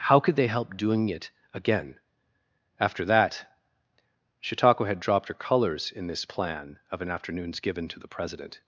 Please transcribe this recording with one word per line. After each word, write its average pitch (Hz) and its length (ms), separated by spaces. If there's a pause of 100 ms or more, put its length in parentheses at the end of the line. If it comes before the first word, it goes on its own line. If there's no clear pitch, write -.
How 139 140
could 156 160
they 135 120
help 113 300
doing 110 320
it 82 200 (240)
again 87 460 (800)
after 98 260
that? 104 400 (920)
Chautauqua - 480
had 98 120
dropped 98 280
her - 80
colors 101 560
in 92 160
this 82 180
plan 76 560 (120)
of 90 120
an 90 60
afternoons 85 500
given 87 300
to - 100
the - 80
president. 78 500 (100)